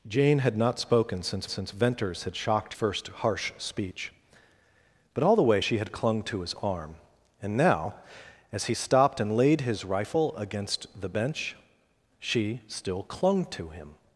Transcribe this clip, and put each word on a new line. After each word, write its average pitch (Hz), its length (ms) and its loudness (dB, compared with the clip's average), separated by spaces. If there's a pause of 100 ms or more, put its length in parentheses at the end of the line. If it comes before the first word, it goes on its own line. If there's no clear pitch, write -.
Jane 139 320 4
had 123 180 2
not 117 220 2
spoken 110 440 2
since 95 240 -6
since 95 220 -6
Venters 107 540 0
had 90 120 -6
shocked - 380 0
first - 380 -4
harsh - 480 -2
speech; - 540 -8 (1000)
but 120 100 0
all 202 120 6
the 208 80 6
way 107 180 6
she 104 200 0
had 104 140 -4
clung 110 300 0
to 101 180 -4
his 87 220 -8
arm, 82 320 -4 (480)
and 104 140 -4
now, 104 380 2 (580)
as 104 120 -4
he 117 100 -2
stopped 135 460 4
and 107 160 0
laid 139 260 4
his 110 220 -2
rifle 107 520 -2
against 101 640 -8
the 95 80 -6
bench, 110 480 -4 (600)
she 113 480 -2
still 95 360 -6
clung 190 440 0
to 82 220 -10
him. 76 280 -16 (180)